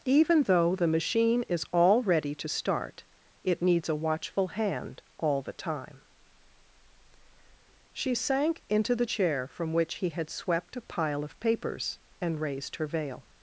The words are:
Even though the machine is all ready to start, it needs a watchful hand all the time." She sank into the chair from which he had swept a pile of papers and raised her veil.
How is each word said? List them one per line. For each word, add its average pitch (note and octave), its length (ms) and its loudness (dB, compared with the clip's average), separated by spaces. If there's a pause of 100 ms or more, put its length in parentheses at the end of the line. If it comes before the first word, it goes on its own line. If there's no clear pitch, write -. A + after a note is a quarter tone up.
Even D4+ 380 4
though F3 320 4
the F3+ 120 2
machine A3+ 560 2
is E3+ 280 -2
all F3+ 300 6
ready D#3+ 340 0
to - 120 -10
start, - 560 -4 (400)
it F3+ 180 0
needs F3 280 2
a D#3 60 2
watchful D#3+ 540 -2
hand D#3+ 520 -4 (160)
all C#3+ 240 0
the A2+ 120 -10
time." C3+ 480 -8 (1900)
She B3+ 220 -2
sank C#4+ 540 0
into G#3+ 260 2
the A#3 100 0
chair D#3 440 0
from D#3+ 260 -6
which E3 240 0
he F3 140 -2
had D#3 180 -6
swept - 480 -4
a A#3 40 -6
pile D3 440 -2
of - 160 -14
papers A3+ 580 -2 (220)
and E3 200 -2
raised C#3 360 -6
her D#3 100 -2
veil. C#3+ 380 -6 (180)